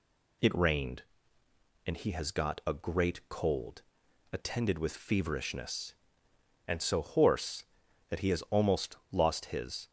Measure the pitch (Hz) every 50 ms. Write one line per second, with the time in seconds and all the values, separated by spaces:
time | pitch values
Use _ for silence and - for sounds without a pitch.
0 | _ _ _ _ _ _ _ _ - 110 - 87 87 80 76 71 69 62 62 -
1 | - _ _ _ _ _ _ _ _ _ _ _ _ _ _ _ _ 92 87 -
2 | - 110 92 87 80 - - - 80 76 73 - _ 82 78 76 - 90 82 90
3 | 87 90 85 - - _ - - - 80 73 65 57 - - - _ _ _ _
4 | _ _ _ _ _ _ - - _ - - 120 117 101 90 80 78 76 - -
5 | - - 110 98 82 80 76 65 - - - 65 62 - - - - - - _
6 | _ _ _ _ _ _ _ _ _ _ _ _ _ - 87 85 - - 101 85
7 | 76 - - 160 151 82 67 - - - - - - _ _ _ _ _ _ _
8 | _ _ - - - 95 90 82 - _ 104 104 104 101 92 90 - - - _
9 | _ _ - 92 82 80 78 - - - - 69 60 62 - - - _